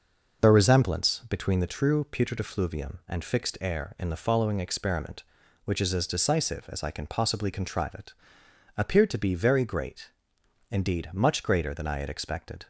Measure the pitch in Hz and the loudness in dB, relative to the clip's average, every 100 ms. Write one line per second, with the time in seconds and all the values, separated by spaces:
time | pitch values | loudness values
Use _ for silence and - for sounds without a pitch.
0 | _ _ _ _ 110 107 98 131 92 82 | _ _ _ _ 8 8 8 6 6 0
1 | - - - 98 - 92 87 - 139 151 | -2 -2 -6 -4 0 2 0 0 0 0
2 | 143 - 123 113 104 - 87 76 69 - | -2 -2 -2 -2 -6 -2 -2 -2 -8 -10
3 | - 87 - 120 - - 92 80 71 - | -6 -6 -2 -2 -4 -6 -4 -4 -6 -6
4 | 87 80 - 113 107 101 87 - 101 85 | -6 -4 0 2 2 -2 -4 -4 -2 -2
5 | - - _ _ _ _ - 101 95 90 | -4 -14 _ _ _ _ -4 0 0 0
6 | 85 90 - 160 - - - - 76 - | -2 -2 0 0 -2 -6 -10 -6 -6 -6
7 | 73 - 113 104 101 - 92 - 76 - | -6 -2 -2 -2 -4 -4 -4 -4 -4 -8
8 | - - _ - - _ _ - 104 196 | -18 -20 _ -20 -20 _ _ -6 2 4
9 | 214 101 98 87 113 135 117 85 65 - | 4 2 -2 2 2 2 0 -4 -6 -12
10 | - _ _ _ _ _ _ 104 92 87 | -20 _ _ _ _ _ _ -2 0 -2
11 | - 92 131 - - 92 73 76 76 71 | -4 0 0 0 0 0 0 -4 -4 -4
12 | 73 73 - 76 - - | -6 -8 -6 -8 -8 -14